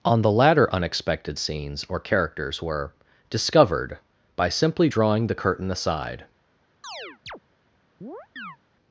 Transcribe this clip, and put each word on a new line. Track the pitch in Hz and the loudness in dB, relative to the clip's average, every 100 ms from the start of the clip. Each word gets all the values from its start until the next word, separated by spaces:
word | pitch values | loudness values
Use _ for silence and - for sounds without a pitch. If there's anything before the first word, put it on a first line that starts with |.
On | - 117 | 4 4
the | 107 | 6
latter | 107 143 156 113 | 6 6 6 2
unexpected | 95 85 - - 80 - 73 | 2 -2 -4 -4 -4 -6 -8
scenes | - 76 71 71 - | -6 -8 -8 -10 -8
or | 87 | -8
characters | - 104 82 - 71 - | 0 0 0 -4 -8 -6
were | 82 76 69 _ _ _ _ | -6 -6 -6 _ _ _ _
"discovered" | - - 160 120 71 64 - _ _ _ - | -6 2 4 4 2 -6 -12 _ _ _ -2
by | 87 | -2
simply | - 160 160 165 | 0 -2 2 0
drawing | 113 110 107 113 | 4 2 2 0
the | |
curtain | 98 98 90 95 | 0 -2 -2 -4
aside. | 92 92 80 62 62 - _ _ _ _ _ - 698 403 262 - - _ _ _ _ _ _ 208 415 679 - 1077 988 _ _ _ | -4 -4 -4 -6 -10 -16 _ _ _ _ _ -18 -16 -16 -18 -20 -20 _ _ _ _ _ _ -16 -16 -18 -18 -18 -18 _ _ _